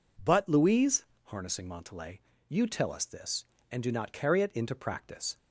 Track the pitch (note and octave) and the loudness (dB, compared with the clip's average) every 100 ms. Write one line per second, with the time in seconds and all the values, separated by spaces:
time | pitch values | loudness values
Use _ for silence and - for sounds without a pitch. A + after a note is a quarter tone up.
0 | _ - - F#3+ G3+ D3 E3+ A3+ C#4 - | _ -4 4 4 6 6 6 6 4 2
1 | _ _ - G#2 F2+ - F#2 E2+ - F2+ | _ _ -10 -10 -6 -8 -8 -10 -12 -12
2 | D#2+ F#2 _ _ _ D#3+ A#3 - A2+ - | -12 -14 _ _ _ -2 -2 0 -2 -2
3 | - - - - - _ _ B2 A#2+ A#2 | -10 -10 -8 -8 -10 _ _ -4 -2 -2
4 | G#2+ - C#3+ F#3 G3+ - A#2 B2+ - E2 | -4 -4 0 2 0 -2 -4 -4 -6 -6
5 | - - - - _ | -10 -12 -12 -12 _